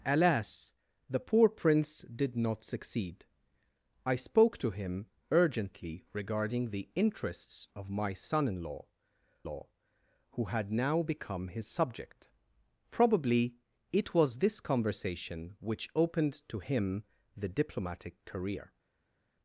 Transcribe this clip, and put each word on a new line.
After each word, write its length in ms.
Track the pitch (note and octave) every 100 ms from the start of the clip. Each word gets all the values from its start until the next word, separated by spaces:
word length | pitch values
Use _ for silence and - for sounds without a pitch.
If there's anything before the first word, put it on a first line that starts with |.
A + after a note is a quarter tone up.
Alas! 680 | - D3 F3 C3+ G#2 - - _ _ _ _
the 100 | B2+
poor 280 | - A3 A3
Prince 540 | - E3 D#3 D3+ -
did 320 | - A#2 C3+
not 280 | A#2+ A#2 A2
succeed. 640 | - A2+ - B2 F#2 E2+ - _ _ _ _ _ _ _
I 100 | C3
spoke 420 | B2+ - - A3+ -
to 120 | B2
him 360 | G2 F#2+ F2+ A2 _ _
urgently 760 | E3 F3 B2 G2 - E2+ D#2 _
regarding 580 | G#2 G2+ G#2+ G#2+ B2 A#2+
the 200 | G2+ -
interests 720 | - G#3+ - F#2+ - - - -
of 140 | G#2 G2
my 240 | G2+ G#2
son 340 | - - D#3 C#3
in 160 | F#2
law 240 | D#2+ C#2+ - _ _ _ _ _
law 240 | E2 D2 - _ _ _ _ _ _
who 140 | - G2+
had 260 | A2+ G2+
now 300 | A2 C3 E3
become 460 | D#3 D3+ - F#2 F#2
his 200 | G2 -
subject. 640 | - D3+ - - - - _ _ _ _ _ _
Probably 680 | - A#3+ G#3 C3 A#2+ A#2+ - _ _ _
it 240 | F#3+ -
was 240 | E3+ D3 A#2+
this 220 | G3 -
conversation 960 | - B2+ G#2+ G2+ G2 F2 - E2 E2+ G2+
which 300 | G#2 A2 -
opened 520 | - E3 E3+ D3+ - -
to 100 | G#2+
him 440 | - C3 G2 G2 - _ _ -
the 120 | G2+
diplomatic 760 | F#2+ D3+ - F2+ F2 F2+ _
career. 480 | - F#2+ F#2 F#2+ - _ _ _ _ _ _ _